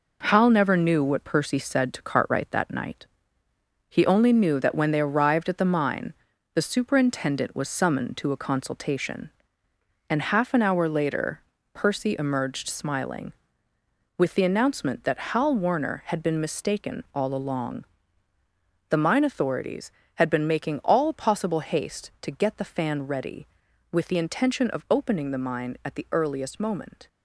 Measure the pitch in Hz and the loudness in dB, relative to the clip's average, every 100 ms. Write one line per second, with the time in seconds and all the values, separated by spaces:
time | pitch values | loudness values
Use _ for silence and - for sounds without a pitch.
0 | _ _ - 208 240 214 196 180 165 165 | _ _ 2 6 6 6 6 4 4 2
1 | 139 143 - 151 143 135 - 135 131 - | 2 -2 0 -2 0 -4 -2 -2 -2 -6
2 | - 123 - 120 - 104 - 123 123 - | 0 2 2 0 0 -4 -4 -6 -8 -12
3 | - _ _ _ _ _ _ _ _ - | -20 _ _ _ _ _ _ _ _ 2
4 | - 196 240 233 180 143 131 151 151 151 | 4 6 6 4 4 2 2 2 2 2
5 | 147 147 147 160 160 180 180 175 135 - | 2 2 4 2 0 0 0 2 0 -4
6 | - - _ _ _ - - 247 247 277 | -10 -14 _ _ _ -2 0 -4 2 2
7 | 254 - 156 139 120 135 135 - 180 131 | 2 0 -2 -2 -4 -4 -6 0 2 2
8 | 123 - 147 135 - 131 - - - 139 | -2 -4 -4 -4 -2 -4 -4 -8 -4 -4
9 | - - - _ _ _ _ _ _ _ | -6 -10 -14 _ _ _ _ _ _ _
10 | _ 151 - 202 247 247 202 180 165 151 | _ -4 0 0 2 2 4 2 2 2
11 | 143 - - 156 _ _ _ - 208 202 | 0 -2 -4 -6 _ _ _ -2 0 0
12 | 214 208 147 139 135 - - - 151 139 | -4 -2 -2 0 -2 -6 -10 -6 -4 -4
13 | 127 - - - _ _ _ _ _ _ | -4 -8 -12 -16 _ _ _ _ _ _
14 | _ - 175 - 185 202 269 - 139 - | _ 0 0 2 2 2 2 0 -4 -2
15 | - 127 - 226 294 247 175 170 135 - | -4 -4 -4 0 0 0 0 -2 -4 -6
16 | - 165 165 160 156 - - 208 - - | -6 -4 -2 -2 -4 -4 -4 -4 -6 -10
17 | - 143 135 135 135 131 120 131 - _ | -8 -4 -4 -4 -4 -4 -6 -10 -14 _
18 | _ _ _ _ _ _ _ _ _ 151 | _ _ _ _ _ _ _ _ _ 2
19 | 156 240 294 - 139 127 - - - _ | 4 4 2 0 -2 -2 -6 -10 -14 _
20 | _ - 165 160 151 160 - 147 - 220 | _ 0 2 2 2 -2 -2 -4 2 4
21 | 302 - - 208 180 160 147 160 - - | 2 0 0 0 0 -2 0 -4 -4 -12
22 | - _ - 143 208 - 190 - 156 147 | -16 _ -12 -2 -2 -2 -8 -4 -2 -2
23 | 139 139 - - - _ _ _ _ 170 | -4 -6 -6 -12 -18 _ _ _ _ -2
24 | - 175 165 - 254 - 247 156 _ 269 | 0 -2 -2 0 -2 0 -2 -4 _ 0
25 | - 190 143 135 131 123 123 - 139 - | 0 -2 -2 -4 -4 -4 -6 -8 -10 -10
26 | - 165 156 139 131 - 220 185 - - | -4 -2 0 -4 -8 -6 -6 -4 -10 -20
27 | - _ | -20 _